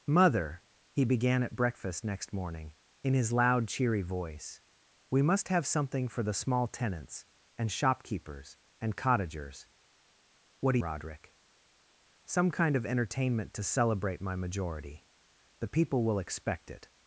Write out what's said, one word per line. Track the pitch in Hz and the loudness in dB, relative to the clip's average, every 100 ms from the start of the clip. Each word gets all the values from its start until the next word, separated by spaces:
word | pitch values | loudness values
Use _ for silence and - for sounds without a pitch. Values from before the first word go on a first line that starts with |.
| - | 4
"Mother," | 160 185 113 78 76 _ _ _ | 6 6 4 -2 -8 _ _ _
he | - | 0
began | 123 123 123 127 | 2 4 4 2
at | 123 | 0
breakfast | - 123 - 95 87 | 0 0 0 -6 -4
next | 107 95 - | -4 -4 -4
morning, | 98 90 82 78 - _ _ | -4 -4 -6 -10 -16 _ _
in | 135 | 0
his | 131 110 | 2 2
loud | 120 123 123 113 | 4 4 4 0
cheery | - 123 107 | 0 2 2
voice, | 90 92 85 76 - - _ _ _ _ _ | 0 -4 -4 -8 -14 -16 _ _ _ _ _
"we | 135 | 2
must | 147 190 - | 4 2 2
have | 185 | -2
something | 147 156 139 135 127 | 0 -2 0 -2 -2
for | - | -2
the | 107 | -2
small | 101 - 127 | -2 0 0
tenants, | 120 - 117 85 67 - - _ _ | 0 -2 -4 -4 -8 -14 -16 _ _
and | - 113 | -4 -4
shopkeepers, | - 135 131 - 95 - 71 69 - _ _ | 2 2 2 -2 -6 -6 -12 -14 -20 _ _
and | 110 - | -6 -2
cottagers." | 131 120 87 78 71 - - _ _ _ _ _ _ _ _ _ | 2 2 2 -6 -10 -14 -20 _ _ _ _ _ _ _ _ _
"What | 135 | 0
do | 127 | 2
Roderick?" | 85 78 76 78 - _ _ _ _ _ _ _ _ _ | 0 -4 -8 -12 -18 _ _ _ _ _ _ _ _ _
"Some | - 180 180 | -4 0 2
kind | - 165 | 2 2
of | 135 | 2
entertainment | 110 123 117 - 127 117 95 | 2 0 0 0 0 0 -2
to | - | -6
celebrate | 101 - 117 104 98 90 | -2 2 2 2 -2 -2
my | 95 | -4
majority. | 92 90 98 90 78 73 76 _ _ _ _ _ _ | -4 -4 -2 -4 -4 -10 -14 _ _ _ _ _ _
The | 113 | -2
people | 160 165 131 | 0 0 2
will | 113 101 | 2 0
expect | 90 - - 92 - | -2 -6 -4 -6 -8
it. | 53 - _ | -16 -16 _